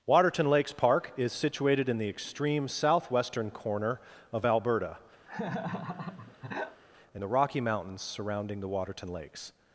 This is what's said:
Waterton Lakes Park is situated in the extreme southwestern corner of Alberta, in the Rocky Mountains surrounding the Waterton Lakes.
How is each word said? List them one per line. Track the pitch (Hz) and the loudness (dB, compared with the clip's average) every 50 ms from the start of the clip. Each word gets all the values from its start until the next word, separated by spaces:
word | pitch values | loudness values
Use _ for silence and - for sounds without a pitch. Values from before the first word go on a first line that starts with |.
| _ | _
Waterton | - 135 170 180 175 - - 160 139 | 6 6 8 6 6 4 4 4 4
Lakes | 143 147 143 - - | 4 4 2 0 0
Park | - - 120 135 170 - - - | 4 6 6 6 4 2 -2 -4
is | 135 123 120 | -2 -2 -2
situated | - - - 151 - - 139 139 139 135 131 | 0 0 -2 -2 0 2 2 4 4 4 2
in | 127 117 110 | 0 0 0
the | 110 101 | -2 -4
extreme | 98 - - - - - 143 147 147 151 139 | -4 -6 -12 -12 -4 -2 0 0 2 0 0
southwestern | 131 - - - 151 165 170 - - 123 123 123 - - 123 110 104 | -2 -2 0 4 4 4 4 2 2 0 0 0 0 -4 -4 -4 -4
corner | - - - 113 104 104 107 110 123 - - - - - - _ - | -6 -6 -4 -2 -2 0 0 -2 -2 -4 -8 -20 -20 -20 -14 _ -4
of | 113 101 | 0 2
Alberta, | 120 113 113 104 120 117 107 92 82 80 - - - - - - - - - 226 - - - - 175 - - - - 180 - - 190 - - - - - - - - - - - - - - - - - - - _ - | 4 2 2 2 2 0 0 -2 -4 -8 -14 -18 -20 -20 -20 -20 -12 -8 -6 -6 -4 -6 -6 -6 -6 -6 -6 -8 -8 -10 -10 -10 -12 -12 -14 -18 -18 -18 -16 -12 -10 -8 -8 -8 -8 -10 -20 -20 -20 -20 -20 -20 _ -10
in | 101 | -8
the | 98 95 | -4 0
Rocky | 117 131 143 135 - 139 | 2 2 2 2 0 -2
Mountains | 120 113 110 101 85 95 95 95 | 0 0 0 0 -2 -8 -10 -10
surrounding | - - - - 104 104 104 104 104 104 104 101 | -10 -10 -8 -6 -4 -2 -2 -2 -2 -4 -6 -6
the | 98 95 | -4 -4
Waterton | 98 98 92 92 98 - - 90 | -2 -2 -4 -4 -8 -10 -8 -8
Lakes. | 87 85 76 71 - - - - _ _ _ _ | -8 -8 -10 -12 -14 -16 -16 -16 _ _ _ _